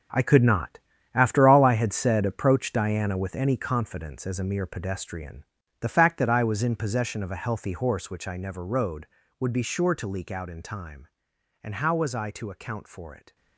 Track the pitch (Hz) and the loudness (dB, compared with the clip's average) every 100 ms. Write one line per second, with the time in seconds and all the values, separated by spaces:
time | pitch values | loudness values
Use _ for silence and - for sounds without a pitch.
0 | _ 127 - 139 120 95 - - _ _ | _ -2 6 6 8 4 -2 -14 _ _
1 | _ 120 123 - 135 143 135 110 113 - | _ 2 4 8 8 10 8 4 0 0
2 | 127 110 98 - 139 131 - 120 107 107 | 2 2 0 0 2 2 2 -2 0 0
3 | 104 95 95 87 135 127 - 123 113 85 | 0 -2 -2 -2 0 -2 -2 -2 -2 -8
4 | 78 65 - 92 95 98 92 90 92 95 | -10 -8 -8 -4 -2 -2 -4 -6 -6 -8
5 | - 85 73 - - _ _ _ - - | -8 -10 -12 -16 -20 _ _ _ -2 4
6 | 165 - 117 120 117 104 120 113 107 117 | 2 2 0 2 2 0 -2 -2 -2 -2
7 | 120 110 95 90 117 113 101 87 127 98 | -4 -6 -8 -6 -4 -4 -6 -4 -2 -2
8 | - 92 - 90 95 90 90 127 104 78 | -6 -10 -8 -8 -8 -8 -6 -4 -4 -6
9 | - _ _ _ 127 123 113 - 180 165 | -14 _ _ _ -2 -2 -4 -2 0 -2
10 | 101 98 87 92 90 82 - 104 82 71 | -4 -6 -6 -8 -8 -12 -10 -10 -10 -16
11 | 69 _ _ _ _ _ 107 98 151 170 | -20 _ _ _ _ _ -12 -6 -2 -2
12 | 151 117 107 - 107 92 - 87 - - | -2 -4 -8 -8 -12 -12 -10 -12 -12 -16
13 | 80 71 _ _ _ | -16 -16 _ _ _